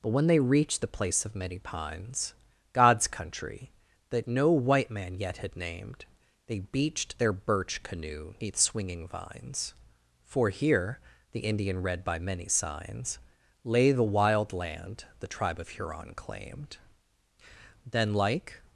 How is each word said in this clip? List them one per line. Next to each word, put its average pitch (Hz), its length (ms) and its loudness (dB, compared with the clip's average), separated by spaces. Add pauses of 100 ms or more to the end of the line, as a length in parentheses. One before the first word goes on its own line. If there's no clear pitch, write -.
But 110 80 -2
when 139 180 4
they 170 120 8
reached 143 420 4
the - 60 -2
place - 380 -2
of 110 100 -8
many 92 240 -6
pines, 87 720 -6 (400)
God's 120 340 8
country, - 640 -10 (380)
that 120 180 -2
no 131 240 4
white 135 380 4
man 95 260 -6
yet 92 220 -4
had - 180 -8
named 87 500 -8 (420)
They 110 120 -2
beached 139 580 -2
their 113 140 4
birch 98 500 -2
canoe 78 600 -8
'neath 104 160 -6
swinging 87 500 -2
vines, - 680 -10 (500)
For 120 260 0
here, 113 500 0 (320)
the 117 100 -6
Indian 101 400 -2
read 90 220 -2
by 85 160 -2
many 87 280 -4
signs, - 720 -4 (440)
Lay 123 280 6
the 123 120 4
wild 104 500 4
land 87 520 -8 (140)
the - 80 -10
tribe 87 320 -4
of - 100 -10
Huron 80 460 -10
claimed. - 640 -10 (1080)
Then 113 280 2
like 104 480 0 (140)